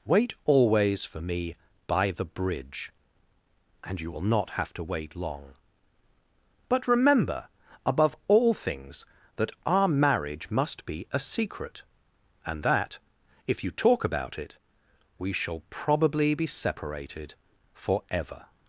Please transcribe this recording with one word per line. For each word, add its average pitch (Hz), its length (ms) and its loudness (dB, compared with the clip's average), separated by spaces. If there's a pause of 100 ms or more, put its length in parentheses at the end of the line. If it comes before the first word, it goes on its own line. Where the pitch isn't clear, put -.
Wait 220 280 2 (120)
always 107 600 6
for - 160 -12
me 85 340 -4 (300)
by 92 260 2
the 87 140 -4
bridge; 78 680 -6 (920)
and 90 180 -6
you 82 100 -6
will 78 120 -6
not 107 280 2
have - 220 -6
to 90 100 -8
wait 80 320 -6
long. 73 360 -8 (1200)
But 254 180 0
remember, 240 640 2 (360)
above 147 320 2 (100)
all 226 280 6
things, 69 500 -10 (300)
that 110 160 -2 (140)
our 196 220 4
marriage 127 640 0
must 131 360 -2
be 80 280 -8
a 139 60 -2
secret, - 640 -6 (600)
and 78 180 -6
that, 120 340 0 (500)
if - 160 -2
you 90 80 -4
talk - 320 2
about 73 360 -4
it, - 160 -12 (640)
we 95 120 -2
shall 85 380 -6
probably 151 640 2
be 160 120 -2
separated 76 880 -6 (400)
forever. - 720 -4 (220)